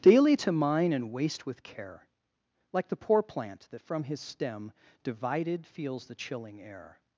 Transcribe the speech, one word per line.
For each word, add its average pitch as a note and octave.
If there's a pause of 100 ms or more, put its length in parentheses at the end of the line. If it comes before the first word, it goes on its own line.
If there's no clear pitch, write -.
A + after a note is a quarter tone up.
Daily C#4
to -
mine D#3+
and A#2+
waste C#3
with C3
care! F#2+ (640)
Like F#3
the -
poor G#3+
plant A2+
that, A#2
from D#3
his C#3
stem A2 (320)
Divided, D3+
feels C3
the B2
chilling A2
air. F#2 (160)